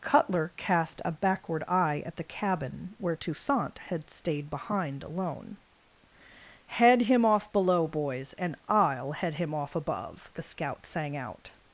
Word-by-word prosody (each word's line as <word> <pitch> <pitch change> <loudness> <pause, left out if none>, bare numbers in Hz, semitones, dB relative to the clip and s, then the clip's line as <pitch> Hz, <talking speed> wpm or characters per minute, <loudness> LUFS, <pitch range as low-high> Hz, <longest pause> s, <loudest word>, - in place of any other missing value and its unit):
Cutler 180 - +3
cast 165 -3 +1
a - - 0
backward 190 -1 -1
eye 175 -5 +2
at 165 - -10
the 170 - -4
cabin 185 +1 -4
where 175 -7 -1
Toussaint 175 - -1
had 165 -4 -5
stayed 145 -3 -3
behind 175 -12 -3
alone. 190 +6 -6 1.1
"Head 245 +1 +7
him 245 -1 +5
off 210 -1 +4
below, 185 -4 +4
boys, 140 -4 -3
and 180 -6 -4
I'll 145 -10 +3
head 165 +1 -3
him 165 -2 -3
off 145 -1 -4
above," 165 -2 -5
the - - -7
scout - - -4
sang 150 -3 -3
out. 130 -3 -9
170 Hz, 150 wpm, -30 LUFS, 150-200 Hz, 1.1 s, Head